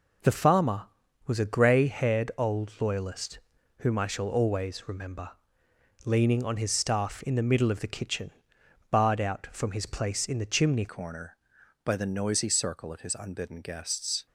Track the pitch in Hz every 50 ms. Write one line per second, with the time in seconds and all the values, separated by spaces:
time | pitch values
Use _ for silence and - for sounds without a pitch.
0 | _ _ _ _ - 135 - - - 151 175 190 175 123 101 98 - _ _ _
1 | _ _ _ _ _ - 120 110 110 107 - 120 120 120 123 131 139 135 - -
2 | 131 117 110 110 117 - - - 123 110 104 107 107 104 - - 110 104 98 98
3 | 95 95 87 - - - - - _ _ _ _ _ _ _ _ - 127 113 104
4 | 98 101 - - 101 98 - 120 120 110 101 95 95 95 92 - - - 98 95
5 | 95 92 92 92 90 - - _ _ _ _ _ _ _ _ _ _ _ _ _
6 | - 117 113 113 117 120 120 120 123 113 117 107 110 101 - - - - 113 104
7 | 101 98 - - - 139 131 120 113 120 131 127 127 113 104 - - 107 - -
8 | 123 - - - 92 - _ _ _ _ _ _ _ _ _ _ _ _ - 107
9 | 110 110 110 107 104 98 95 - - - - - - 107 95 107 101 - - -
10 | 107 101 101 - - - 139 117 104 104 - - 156 156 139 117 101 - - -
11 | 90 82 82 82 - - _ _ _ _ _ _ - _ _ _ _ 117 104 98
12 | 101 98 95 98 101 104 107 - - 107 - - - 90 80 - - 80 82 -
13 | - - - - 104 101 90 92 90 82 82 85 85 - 85 82 80 - - -
14 | - - - - - _